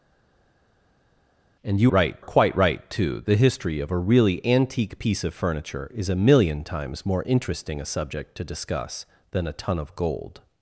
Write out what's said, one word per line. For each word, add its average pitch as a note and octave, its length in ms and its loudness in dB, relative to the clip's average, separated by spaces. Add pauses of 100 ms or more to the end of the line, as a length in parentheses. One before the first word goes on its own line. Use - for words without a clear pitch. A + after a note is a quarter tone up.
(1600)
And G2+ 160 0
you B2 100 6
right F2 320 2
quite - 360 2
right, F2 360 2
too; C#2+ 340 -2
the G#2 100 4
history G2+ 440 2
of D2 120 -4
a F2+ 60 0
really G2 480 4
antique B2+ 540 0
piece G#2 240 -2
of E2 100 -4
furniture D2+ 640 -4
is F#2+ 140 -4
a F#2 60 0
million F#2+ 480 4
times C#2+ 420 -8
more F#2 180 -2
interesting F2 580 -2
a D2+ 40 -8
subject D2 500 -8
to F2+ 100 -8
discuss D2+ 640 -8 (240)
than F2 160 -2
a D2+ 60 -6
ton F2+ 260 -4
of D2+ 160 -10
gold. D2 480 -6 (200)